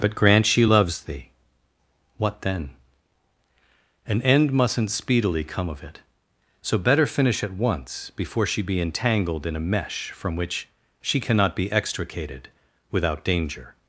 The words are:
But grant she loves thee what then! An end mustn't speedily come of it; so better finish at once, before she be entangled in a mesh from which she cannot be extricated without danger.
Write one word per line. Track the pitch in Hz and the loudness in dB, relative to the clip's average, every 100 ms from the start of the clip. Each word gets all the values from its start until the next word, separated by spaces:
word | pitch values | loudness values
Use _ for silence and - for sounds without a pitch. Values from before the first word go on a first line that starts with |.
But | 107 | 0
grant | - 104 104 107 | 4 6 6 6
she | - | 4
loves | 113 107 90 - | 6 6 4 -2
thee | - 69 - _ _ _ _ _ _ _ _ _ | -10 -12 -12 _ _ _ _ _ _ _ _ _
what | 104 - | -4 -2
then! | 95 92 73 - _ _ _ _ _ _ _ _ _ _ _ _ - | -4 -4 -8 -14 _ _ _ _ _ _ _ _ _ _ _ _ -2
An | 110 | 0
end | 131 143 151 | 4 4 4
mustn't | 135 123 - 107 | 2 2 0 -2
speedily | - - 120 104 80 | -4 2 2 2 -2
come | 78 - 90 | -4 -4 -6
of | 76 | -6
it; | 73 - _ _ _ _ _ _ | -12 -18 _ _ _ _ _ _
so | - 104 | -4 0
better | 92 143 139 | 2 2 2
finish | - 131 110 | 2 2 2
at | 101 | -4
once, | 95 120 80 - - - | -2 -2 -2 -6 -14 -12
before | - 87 117 101 | -8 -4 0 0
she | - | -2
be | 95 92 | -2 -2
entangled | 85 - 120 110 87 78 82 | -2 -2 0 0 0 -2 -4
in | 80 | -4
a | |
mesh | 82 101 - - - | -2 -2 -4 -10 -12
from | - 92 85 | -8 -6 -4
which | 87 - - _ _ _ | -4 -6 -12 _ _ _
she | - 135 | -4 -4
cannot | - 110 98 | 2 2 2
be | - 95 | 0 0
extricated | 107 - - 85 - 73 67 - _ _ _ _ | -2 -2 -8 -8 -8 -8 -10 -16 _ _ _ _
without | 98 82 76 | -2 -2 -2
danger. | - 90 76 - - _ | -2 -2 -2 -8 -16 _